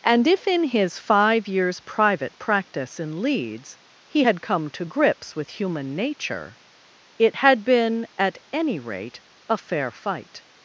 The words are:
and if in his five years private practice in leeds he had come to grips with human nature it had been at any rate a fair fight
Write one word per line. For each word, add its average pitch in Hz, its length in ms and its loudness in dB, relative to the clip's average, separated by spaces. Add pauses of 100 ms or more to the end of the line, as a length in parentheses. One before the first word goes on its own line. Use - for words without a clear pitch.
and 233 240 4
if 370 200 2
in 349 180 2
his 208 320 0
five 214 500 2
years 185 320 -2
private 202 600 0
practice 185 600 -4
in 160 220 -6
leeds 139 560 -4 (300)
he - 160 2
had 208 200 4
come 160 300 -2
to - 140 -8
grips 247 520 0
with - 260 -8
human 147 340 -4
nature 127 640 -8 (580)
it 214 200 2
had 262 280 4
been 226 420 2 (120)
at 196 200 -2 (140)
any 294 260 -2
rate 113 440 -10 (260)
a 220 80 0
fair 143 360 -4
fight - 540 -10 (200)